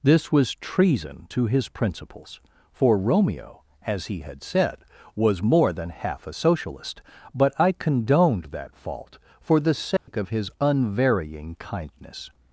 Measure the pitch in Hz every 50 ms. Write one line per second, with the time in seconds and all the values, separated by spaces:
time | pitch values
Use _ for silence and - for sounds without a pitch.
0 | - 135 156 160 - - - 143 131 - - _ - - - - 190 190 143 95
1 | 76 71 69 - - - - 123 123 107 123 135 - - _ - 123 101 82 -
2 | 78 - - - 76 - - - _ _ _ _ _ _ _ - 135 123 110 98
3 | 92 110 127 202 208 127 85 64 55 57 - - _ _ _ _ _ - 104 95
4 | - - 104 85 71 78 67 69 - - - 185 175 - - _ _ _ _ -
5 | - - _ 107 110 107 101 87 95 107 147 170 147 98 82 82 82 82 80 -
6 | - 95 69 - - - - - - 160 175 - - 85 69 65 - - - -
7 | - - - - - - - 127 139 139 - - 165 190 185 _ - 165 143 123
8 | 113 107 139 165 180 160 117 90 78 73 71 76 69 - _ _ _ 87 71 57
9 | - _ - - _ _ _ _ _ - 160 156 147 160 147 - - - - 190
10 | _ - - 107 101 - 113 110 101 90 _ _ 143 147 143 139 127 107 98 107
11 | 131 131 117 95 80 76 78 76 78 82 82 _ - - - 90 78 73 _ _
12 | - - - - - - _ _ _ _